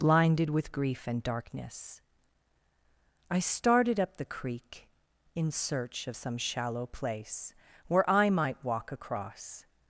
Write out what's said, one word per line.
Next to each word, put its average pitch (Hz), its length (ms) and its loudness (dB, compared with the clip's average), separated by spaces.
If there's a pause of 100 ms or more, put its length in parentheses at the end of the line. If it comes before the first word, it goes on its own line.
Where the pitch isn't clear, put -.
Blinded 160 480 6
with 151 240 -2
grief 139 340 -2
and 120 160 -2
darkness - 760 -8 (1300)
I 180 100 2
started 233 600 2
up 185 160 -2
the - 80 -6
creek - 640 -10 (480)
in 160 160 0
search - 560 -4
of 120 100 -8
some 120 220 -6
shallow 120 500 -4
place - 680 -8 (340)
where 180 200 4
I 202 200 6
might 160 340 0
walk 117 300 -2
across. - 720 -10 (260)